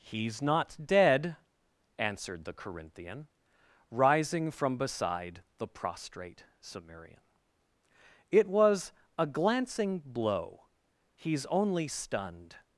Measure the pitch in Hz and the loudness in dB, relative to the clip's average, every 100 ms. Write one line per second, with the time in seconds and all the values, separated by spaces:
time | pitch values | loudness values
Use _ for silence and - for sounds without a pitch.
0 | - 110 113 110 143 160 - - 151 196 | -8 -6 -4 -2 0 0 -2 -10 2 6
1 | 180 135 170 156 _ _ _ _ _ - | 6 6 0 -10 _ _ _ _ _ -4
2 | 107 101 - 87 80 - 104 85 80 - | -4 -4 -8 -8 -10 -10 -10 -10 -12 -14
3 | 87 120 151 _ _ _ _ _ _ 113 | -12 -12 -16 _ _ _ _ _ _ 2
4 | 135 151 151 170 160 - 139 123 135 - | 4 4 2 -2 -4 -2 -2 0 -4 -2
5 | 90 87 87 87 _ _ 107 - 92 85 | -4 -4 -8 -14 _ _ -12 -6 -8 -8
6 | - 101 90 92 - _ - 98 82 82 | -14 -14 -14 -16 -20 _ -14 -14 -14 -18
7 | 82 - _ _ _ _ _ _ _ _ | -20 -20 _ _ _ _ _ _ _ _
8 | - - _ 190 208 202 214 196 - _ | -20 -20 _ 6 6 6 6 6 -4 _
9 | _ - 160 143 185 247 254 - 202 190 | _ -2 -2 2 2 2 -2 -2 -2 -4
10 | 143 120 110 95 85 50 _ _ _ _ | -6 -2 0 0 -4 -14 _ _ _ _
11 | _ _ 165 151 - 175 208 175 156 - | _ _ -4 -4 0 0 0 0 -4 -8
12 | - 113 95 85 85 - _ | -6 -6 -6 -12 -18 -20 _